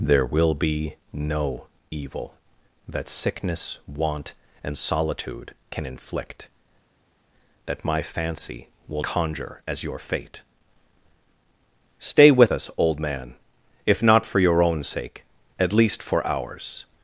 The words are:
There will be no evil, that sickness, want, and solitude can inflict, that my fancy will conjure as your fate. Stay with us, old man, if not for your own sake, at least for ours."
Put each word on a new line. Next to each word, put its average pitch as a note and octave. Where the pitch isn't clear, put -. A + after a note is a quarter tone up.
There C#2+
will D#2
be D2+
no D2+
evil, C#2+
that D2+
sickness, -
want, D2
and D2+
solitude D2+
can -
inflict, -
that -
my D#2
fancy D#2+
will D2+
conjure -
as D2
your C#2
fate. -
Stay -
with B2
us, D2+
old D#2+
man, C2
if G#2
not A2
for -
your F2
own E2
sake, -
at F2+
least A2
for -
ours." C2